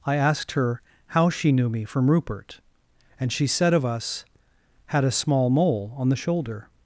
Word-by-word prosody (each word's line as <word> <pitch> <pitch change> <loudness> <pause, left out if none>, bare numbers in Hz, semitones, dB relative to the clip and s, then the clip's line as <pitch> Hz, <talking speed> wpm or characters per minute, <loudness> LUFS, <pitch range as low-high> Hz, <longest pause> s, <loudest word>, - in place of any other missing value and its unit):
I 140 - 0
asked 145 +1 0
her 120 -4 -1 0.3
how 165 +1 +3
she 160 -3 +1
knew 125 -3 +2
me 115 -1 -5
from 130 +4 +1
Rupert, 140 - -1 0.6
and 130 -2 -3
she 140 +4 0
said 170 +7 +3
of 165 -6 +3
us 115 -2 -5 0.6
had 145 -2 +1
a 135 - +2
small 130 +1 +2
mole 130 - +1
on 130 -1 0
the 135 - +3
shoulder. 125 -7 -4
135 Hz, 185 wpm, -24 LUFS, 120-150 Hz, 0.6 s, how